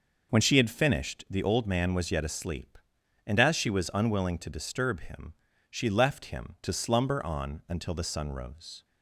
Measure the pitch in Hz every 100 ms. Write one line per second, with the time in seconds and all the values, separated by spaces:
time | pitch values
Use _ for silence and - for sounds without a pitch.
0 | _ _ _ 113 - 139 117 - 156 78
1 | 67 - - 98 95 117 107 90 90 92
2 | 85 80 78 - - 69 - - _ _
3 | _ _ - 104 139 165 - 98 87 98
4 | 117 104 90 85 - 78 - - 127 107
5 | - - 73 - _ _ _ - 120 98
6 | 135 - - 64 - - - 90 - 117
7 | 131 139 82 73 69 76 - 85 - 85
8 | 85 - 73 67 62 73 - - _ _